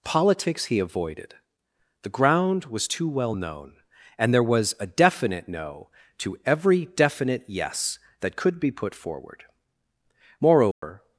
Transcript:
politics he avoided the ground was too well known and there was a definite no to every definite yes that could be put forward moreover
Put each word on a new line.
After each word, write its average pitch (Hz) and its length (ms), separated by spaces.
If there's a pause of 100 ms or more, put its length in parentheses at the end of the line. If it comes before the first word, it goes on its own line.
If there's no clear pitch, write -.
politics 170 600
he 110 140
avoided 85 560 (640)
the 104 80
ground 170 560
was 113 220
too - 240
well 127 260
known 76 440 (420)
and 113 140
there 123 100
was 113 360
a 104 60
definite 92 640
no 80 400 (300)
to - 260
every 170 400
definite 135 640
yes 90 520 (220)
that 95 160
could 175 220
be 143 120
put - 240
forward - 500 (960)
moreover 110 640 (140)